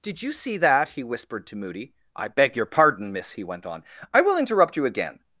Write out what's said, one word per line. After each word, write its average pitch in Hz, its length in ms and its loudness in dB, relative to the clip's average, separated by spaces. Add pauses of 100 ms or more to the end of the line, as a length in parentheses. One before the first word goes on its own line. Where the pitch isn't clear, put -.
"Did 208 200 -10
you 269 100 -8
see 254 260 -8
that?" 151 320 4
he 139 140 -10
whispered 117 440 -8
to - 80 -16
Moody. 98 380 -10 (220)
"I 107 120 -8
beg 135 280 4
your 117 100 0
pardon, 107 460 4
miss," 95 220 -8
he 104 100 -10
went 90 220 -10
on; 82 180 -10 (300)
"I 262 80 6
will 381 160 2
interrupt 220 380 2
you 147 100 0
again. 92 360 -4 (200)